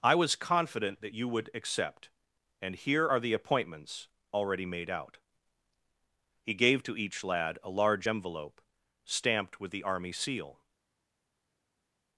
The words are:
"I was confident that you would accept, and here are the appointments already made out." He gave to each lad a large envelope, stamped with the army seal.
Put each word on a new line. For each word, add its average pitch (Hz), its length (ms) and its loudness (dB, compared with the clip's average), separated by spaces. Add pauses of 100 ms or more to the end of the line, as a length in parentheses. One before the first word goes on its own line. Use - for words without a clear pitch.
"I 135 120 8
was 170 200 4
confident 117 640 0
that 107 120 -8
you 117 160 -4
would 113 260 -2
accept, - 560 -4 (520)
and 95 120 -6
here 151 360 0
are 135 120 4
the 117 140 2
appointments 90 760 -2 (220)
already 98 360 0
made 87 240 -6
out." 80 260 -8 (1300)
He 113 100 -4
gave 123 300 4
to 113 120 -4
each 104 280 -6
lad 85 400 0
a 92 80 -8
large 104 360 2
envelope, 87 560 -4 (440)
stamped - 560 0
with 95 100 -6
the 98 120 -6
army 90 280 -2
seal. 90 540 -6 (1500)